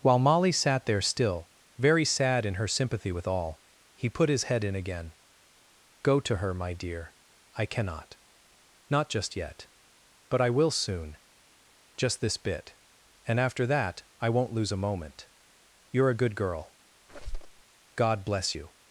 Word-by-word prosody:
While 125 -2 +7
Molly 165 +8 +6
sat 135 -4 +2
there 105 -4 +2
still, 90 -7 +1 0.3
very 155 +5 +6
sad 130 -4 +3
in 100 -2 -2
her 110 +3 -2
sympathy 110 -1 -1
with 90 -1 -6
all, 85 -4 -3 0.3
he 120 - -2
put 160 +8 +2
his 135 -6 +2
head 120 -3 0
in 100 -1 -2
again: 90 -4 -7 0.9
"Go 140 0 +5
to 120 -4 -1
her, 95 -1 -3
my 90 -1 -5
dear; 85 -3 -9 0.4
I - - 0
cannot - - -6 0.7
not 145 +1 +2
just 105 - -3
yet. - - -9 0.6
But 130 - +3
I 125 - +5
will 150 +6 +4
soon. 80 - -2 0.8
Just - - 0
this - - 0
bit; - - -6 0.5
and 115 +1 +2
after 125 -1 +1
that 145 0 0 0.2
I 115 - +1
won't 125 0 +1
lose 110 -3 -1
a 100 - -2
moment. 95 -7 -5 0.6
You're 130 +1 +4
a 125 0 -1
good 120 -4 +1
girl. 90 -7 -4 1.2
God 110 -4 +2
bless 100 -3 0
you!" - - -11
110 Hz, 160 wpm, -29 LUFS, 95-130 Hz, 1.2 s, While